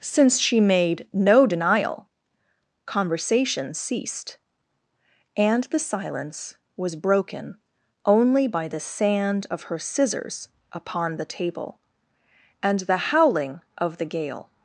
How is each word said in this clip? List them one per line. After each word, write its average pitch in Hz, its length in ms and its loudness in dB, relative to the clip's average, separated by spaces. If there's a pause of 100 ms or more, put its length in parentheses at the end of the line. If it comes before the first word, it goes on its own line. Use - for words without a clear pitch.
Since 262 360 4
she - 200 2
made 180 520 4
no 202 340 6
denial, 180 640 0 (760)
conversation 175 880 -2
ceased, - 640 -8 (960)
and 214 300 0
the 311 120 -4
silence 151 800 -8 (220)
was 180 180 -4
broken 160 640 -2 (480)
only 247 420 4
by 165 220 -2
the 156 100 -6
sand 202 720 0
of - 140 -6
her 165 160 -6
scissors - 720 -2 (220)
upon 170 440 -6
the 156 100 -6
table - 540 -8 (840)
and 202 200 0
the 185 160 0
howling 175 640 2 (160)
of 170 200 -2
the 165 80 -4
gale. 151 460 -6 (140)